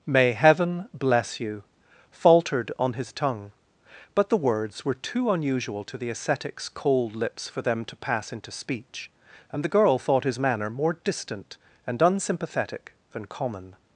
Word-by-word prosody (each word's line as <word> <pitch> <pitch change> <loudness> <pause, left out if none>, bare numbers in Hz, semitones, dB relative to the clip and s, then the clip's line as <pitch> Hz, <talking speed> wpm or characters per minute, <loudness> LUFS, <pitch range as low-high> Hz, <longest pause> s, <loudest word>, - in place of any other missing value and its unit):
"May 130 -3 +6
Heaven 175 - +5
bless 125 -6 +1
you!" 105 -3 -6 0.5
faltered 165 -8 +5
on 130 0 +1
his 130 +1 -7
tongue; 115 -9 -3 0.6
but 205 0 +3
the 225 - +4
words 110 - -1
were 135 -3 -1
too 240 - -2
unusual 130 - -1
to 130 - -10
the 120 -2 -6
ascetic's 115 - -4
cold 125 -6 0
lips 115 - -4
for - - -7
them 115 -1 -1
to - - -12
pass - - -3
into - - -11
speech, - - -8 0.4
and 145 - -4
the 170 - -1
girl 205 -11 +5
thought 135 -2 +2
his 130 -3 -2
manner 120 -6 0
more 155 +8 0
distant 170 - -6 0.3
and 125 +2 -4
unsympathetic 175 -1 0 0.2
than 105 - -9
common. 100 -6 -7
130 Hz, 160 wpm, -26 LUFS, 115-165 Hz, 0.6 s, May